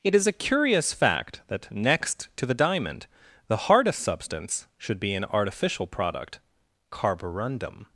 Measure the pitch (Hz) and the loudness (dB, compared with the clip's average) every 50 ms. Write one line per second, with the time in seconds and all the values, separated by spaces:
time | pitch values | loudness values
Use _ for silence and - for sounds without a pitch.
0 | - 196 196 202 196 214 - _ - - 262 285 294 277 220 170 151 - - - | 2 6 4 6 4 4 0 _ -2 0 2 2 4 4 4 2 2 0 0 4
1 | 147 113 85 65 - - - - _ _ 95 98 - - - 104 107 131 156 165 | 4 4 4 2 -4 -8 -16 -20 _ _ -8 -8 -8 -10 -6 0 2 4 4 2
2 | - - - - - - _ - 135 123 127 120 147 170 190 180 113 78 65 - | 0 -4 -6 -6 -10 -14 _ -6 -2 -2 2 2 2 2 2 -2 -4 -6 -8 -10
3 | - _ _ _ - - _ _ _ _ 110 107 - - 202 247 262 214 - - | -16 _ _ _ -20 -20 _ _ _ _ -2 -2 4 6 6 6 6 2 -2 -2
4 | - - 85 - - - 85 78 82 - - - - _ _ _ - - 107 90 | -2 -2 -4 -4 -6 -10 -8 -10 -6 -6 -8 -8 -8 _ _ _ -6 -6 -4 -2
5 | 101 101 101 95 101 - - 107 104 98 - - - 180 - - 92 90 - - | -2 -2 -2 -2 -4 0 0 0 0 0 -2 -2 -2 -2 -2 -4 -6 -6 -4 -4
6 | 95 87 - 65 62 - - - _ _ _ _ _ _ _ _ _ _ - - | -4 -4 -4 -6 -10 -12 -16 -20 _ _ _ _ _ _ _ _ _ _ -6 -2
7 | - 104 92 87 92 87 85 95 110 127 135 113 90 73 - 92 104 _ _ | 0 0 0 -2 -6 -8 -6 -6 -6 -6 -6 -6 -8 -10 -12 -16 -20 _ _